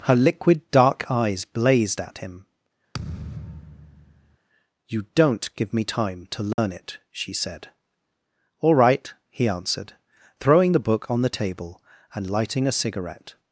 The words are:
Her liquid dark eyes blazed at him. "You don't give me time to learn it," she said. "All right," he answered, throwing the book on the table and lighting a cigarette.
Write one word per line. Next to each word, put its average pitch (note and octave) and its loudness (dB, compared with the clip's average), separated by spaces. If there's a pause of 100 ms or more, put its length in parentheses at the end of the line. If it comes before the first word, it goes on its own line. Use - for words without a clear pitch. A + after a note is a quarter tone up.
Her C3 6
liquid D#3 2
dark C3 4
eyes A2 -2
blazed A#2 0
at - -14
him. F#2 -14 (2500)
"You G#2+ -6 (100)
don't D3 2
give G#2+ -4
me A2+ -2
time F#2 -4
to - -8
learn G#2 -2
it," - -16 (100)
she - -10
said. - -8 (880)
"All D#3+ 4
right," B2+ 4 (180)
he B2 -2
answered, G2+ -6 (480)
throwing F3+ 4
the D3 0
book A2 0
on A#2+ 0
the B2+ -2
table F2+ -8 (340)
and G2 -6
lighting A2+ -2
a C3 0
cigarette. F#2 -6 (160)